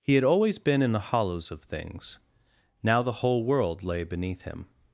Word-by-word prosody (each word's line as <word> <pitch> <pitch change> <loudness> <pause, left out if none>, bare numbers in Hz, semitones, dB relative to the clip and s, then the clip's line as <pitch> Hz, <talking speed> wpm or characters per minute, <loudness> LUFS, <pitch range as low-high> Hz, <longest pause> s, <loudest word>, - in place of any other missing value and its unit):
He 140 - +3
had 135 - +5
always 205 +9 +4
been 140 -2 +2
in 130 -3 +3
the 110 - +1
hollows 95 -6 -2
of - - -12
things. - - -11 0.6
Now 115 +2 +4
the 125 -3 -4
whole 125 -2 +2
world 125 -11 0
lay 85 -1 -3
beneath 90 +2 -6
him. - - -12
115 Hz, 195 wpm, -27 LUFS, 90-135 Hz, 0.6 s, had